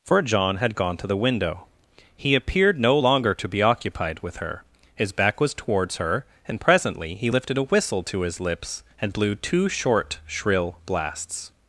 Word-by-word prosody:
For 185 +4 +4
John 95 - +1
had 110 +2 0
gone 90 -3 -2
to - - -8
the 100 0 0
window. 120 +1 -1 0.5
He 140 -1 +2
appeared 185 +5 +3
no 125 +5 +5
longer 130 -3 +4
to - - -6
be 100 - -1
occupied 115 +3 +1
with - - -9
her. - - -8 0.3
His 105 -3 -2
back 100 +1 +2
was 150 -2 +2
towards 95 -3 -2
her, - - -2 0.2
and - - -6
presently 85 +1 +3
he 120 +5 -2
lifted 130 +2 0
a 135 - +2
whistle 195 - +1
to 95 +2 -4
his 85 -1 -4
lips 85 -2 -5 0.2
and 105 -2 -3
blew 105 0 0
two 175 - 0
short, 175 - 0
shrill 90 +1 -1
blasts. - - -5
105 Hz, 185 wpm, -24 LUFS, 95-135 Hz, 0.5 s, no